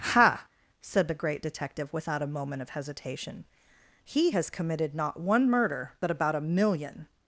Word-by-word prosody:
"Ha!" - - +6 0.3
said 190 -5 +1
the 165 - -1
great 150 -2 -3
detective 150 -1 -6
without 155 -2 -3
a - - -3
moment 140 -2 -5
of 125 - -10
hesitation. 145 -1 -8 0.6
"He 330 +5 +2
has 170 - 0
committed 160 -3 -3
not 155 0 -3
one 230 +9 +4
murder 240 -3 +1
but 180 - -1
about 155 -1 +1
a - - -3
million." 165 -3 0
155 Hz, 165 wpm, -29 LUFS, 150-180 Hz, 0.6 s, Ha